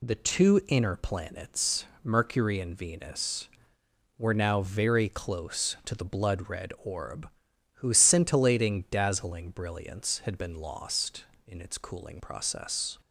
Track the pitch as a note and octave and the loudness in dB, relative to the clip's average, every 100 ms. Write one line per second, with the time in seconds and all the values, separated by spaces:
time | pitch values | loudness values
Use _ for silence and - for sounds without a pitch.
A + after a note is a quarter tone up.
0 | A#2 A2 - - G3 G3+ - C3+ G#2+ F2+ | -4 -2 -2 6 8 6 6 2 4 0
1 | - F#2 D#2 E2+ - - - - - - | -4 -4 -6 -12 -10 -4 -2 -2 -6 -10
2 | - A2+ A#2 C3 A2 G2 F2+ F2 E2+ D#2+ | 2 2 2 2 2 0 -4 -6 -8 -8
3 | D2+ - - - - _ _ _ _ _ | -10 -6 -4 -6 -10 _ _ _ _ _
4 | _ - A2+ G#2+ G#2 G#2 F#2+ G2+ A2 A#2 | _ -4 0 4 4 4 2 2 4 4
5 | G#2+ - - F2+ E2 - - - - - | 2 -2 -6 -6 -6 -4 -4 -4 -10 -8
6 | F#2 G2 G2+ F#2+ F#2 F2+ F#2+ - G#2+ F2+ | -6 0 0 0 -4 -8 -8 -10 -8 -8
7 | B1 - - _ _ _ _ _ B2+ A2+ | -8 -10 -14 _ _ _ _ _ 2 6
8 | - F3 E3+ C#3+ C3 A#2+ A2 G2+ - G2+ | 8 6 4 6 6 6 2 0 -2 0
9 | G2+ F#2 F2 E2+ E2+ F2+ F2 E2 D#2 F#2 | 2 0 -4 -8 -10 -8 -8 -8 -10 -8
10 | - - - F#2 F2+ E2 D#2 - - - | -6 -4 -6 -6 -8 -6 -8 -8 -4 -4
11 | - - - _ - F2+ F2 - - F#2 | -4 -8 -20 _ -16 -14 -12 -12 -10 -10
12 | - - - - - - - - - - | -10 -14 -12 -6 -6 -6 -6 -6 -6 -10
13 | _ | _